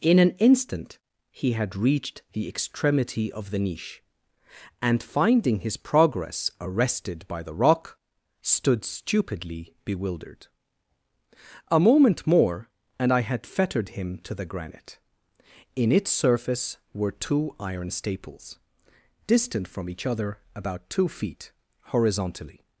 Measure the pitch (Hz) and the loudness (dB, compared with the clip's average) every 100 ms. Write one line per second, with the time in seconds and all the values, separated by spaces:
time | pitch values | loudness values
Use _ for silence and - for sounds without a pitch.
0 | 156 180 180 180 233 262 - 87 - - | 6 6 6 4 4 4 2 -8 -10 -18
1 | _ _ _ - 131 113 107 92 120 147 | _ _ _ -4 -2 -2 -4 0 0 0
2 | - - _ 110 87 - - - 147 143 | -4 -16 _ -8 -6 -6 -8 -2 0 2
3 | 120 - 110 107 95 101 98 82 - - | -2 -4 -4 -6 -6 -2 -2 -4 -12 -18
4 | _ _ _ _ _ - - _ 120 117 | _ _ _ _ _ -20 -20 _ 0 0
5 | - 143 185 247 143 104 110 - - 151 | 0 0 2 4 2 -2 -4 -8 0 4
6 | 160 113 78 - - _ 87 95 127 - | 4 2 -8 -8 -8 _ -6 -2 -2 -2
7 | - 85 92 85 85 80 127 160 - - | -8 -10 -8 -8 -8 2 4 2 -2 -20
8 | _ _ _ _ - - - 120 - - | _ _ _ _ -2 0 2 0 -2 -12
9 | - 214 196 90 85 82 85 _ - 95 | -2 -2 -2 -6 -8 -10 -10 _ -6 -4
10 | 95 85 82 - - _ _ _ _ _ | -4 -6 -10 -18 -20 _ _ _ _ _
11 | _ _ _ _ - - _ 160 185 294 | _ _ _ _ -20 -20 _ 4 6 8
12 | 262 - - 170 104 87 117 _ _ - | 6 4 4 4 4 0 -12 _ _ -2
13 | 127 127 113 123 - - 185 123 101 - | 2 2 0 -6 -4 -2 0 -2 -4 -6
14 | 92 92 - 98 90 92 80 - - - | -6 -8 -10 -10 -6 -8 -10 -14 -20 -20
15 | _ _ _ _ _ - _ - 117 170 | _ _ _ _ _ -20 _ -2 2 2
16 | - - 131 120 - 120 - - _ 104 | 2 0 2 2 -2 -6 -6 -12 _ -4
17 | 104 - - 147 156 - 98 92 90 - | -4 -4 -2 -2 -2 -8 -8 -6 -6 -6
18 | 107 95 - - - - _ _ _ _ | -6 -6 -10 -18 -20 -20 _ _ _ _
19 | _ _ - 233 - 107 92 - 90 90 | _ _ 0 0 2 -6 -6 -8 -8 -6
20 | 127 113 104 101 _ 107 95 90 _ - | -4 -4 -4 -8 _ -10 -8 -8 _ -2
21 | 185 - 98 - - _ _ _ - 123 | 0 -2 -8 -8 -20 _ _ _ -4 2
22 | 113 98 92 - 80 - _ _ | 2 0 -4 -8 -14 -18 _ _